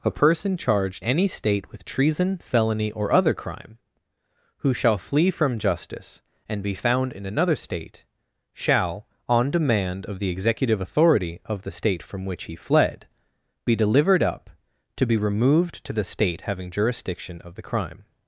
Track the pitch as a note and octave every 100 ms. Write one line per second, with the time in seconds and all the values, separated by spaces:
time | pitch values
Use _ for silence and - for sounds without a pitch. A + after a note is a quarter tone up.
0 | G#3 - A3+ E3+ G3 F#3 - G#2 F#2+ -
1 | A2 D3 G3 - A2 G2+ - - - -
2 | C#3+ D3+ F3+ F#3 - A#2+ A2 G#2+ G#2+ -
3 | G#2 D#3 F#3 G#2+ F#2 E2 - A2 _ _
4 | _ _ _ _ _ _ C#3 B2+ A#2+ G#2
5 | - C#3+ F#3 - C#3+ A#2 G2+ F2 - -
6 | - - _ _ - G#2 G2+ G2 A#2+ B2+
7 | C3 - G2 A2+ F3+ D#3 - F2 D#2 -
8 | _ _ _ _ _ - - B2+ F2+ F#2
9 | - _ - A#2+ C3 E3 D3 A2 F#2 F#2+
10 | F#2+ G2 G2 F2+ G2+ A#2 A#2+ G#2 F#2+ -
11 | E3 A#2 F2 E2 - G2+ F#2+ - G#2+ F2+
12 | - F#2+ F#2+ F2+ - G#2+ - D3+ G2 F2+
13 | - _ _ _ _ _ - A2 G#2 B2
14 | E3 F3+ G2+ - - - _ _ _ -
15 | A#2 A2+ G#2 G#2 B2 D#3 F3 - - A2
16 | G2 - F#2+ E2 - F#2 F2+ G2 A2+ B2
17 | - F2 - E2+ F2 F2 - A2+ E2 D#2+
18 | _ _